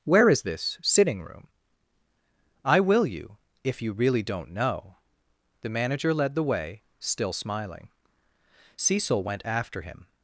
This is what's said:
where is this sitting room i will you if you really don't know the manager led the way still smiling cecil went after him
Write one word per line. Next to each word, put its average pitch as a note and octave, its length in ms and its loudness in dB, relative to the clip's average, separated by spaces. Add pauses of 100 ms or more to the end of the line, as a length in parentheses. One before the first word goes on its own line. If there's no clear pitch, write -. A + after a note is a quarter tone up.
where G3+ 280 6
is C3+ 100 4
this - 380 -6
sitting D3+ 400 2
room - 280 -16 (1160)
i D3 160 6
will G3+ 260 4
you G2+ 300 -8 (280)
if B2+ 180 -4
you A2 100 -2
really A#2 300 2
don't F2+ 280 -6
know F#2+ 460 -4 (640)
the - 80 -8
manager B2+ 460 0
led C#3+ 220 0
the D#3+ 80 0
way G2 360 -2 (180)
still - 360 -4
smiling G#2 560 -8 (880)
cecil D#3+ 440 0
went G2+ 220 -6
after A2 380 -4
him E2 240 -16 (180)